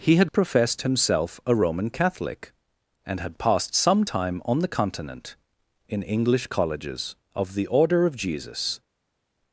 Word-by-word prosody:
He 160 - +6
had 185 -2 +5
professed 135 - +2
himself 130 -2 +1
a 120 - +4
Roman 105 0 0
Catholic, 180 +6 -3 0.5
and 95 -1 -5
had 85 -1 -8
passed - - +1
some 195 +4 +5
time 90 - -3
on 120 +5 +1
the 180 +2 -1
Continent 75 - -5 0.5
in 105 - -3
English 120 +5 +1
colleges 75 -5 -4 0.2
of 100 -1 -4
the 100 -1 -2
order 175 +2 +4
of 170 -6 0
Jesus. 85 - -4
115 Hz, 145 wpm, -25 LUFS, -, 0.5 s, He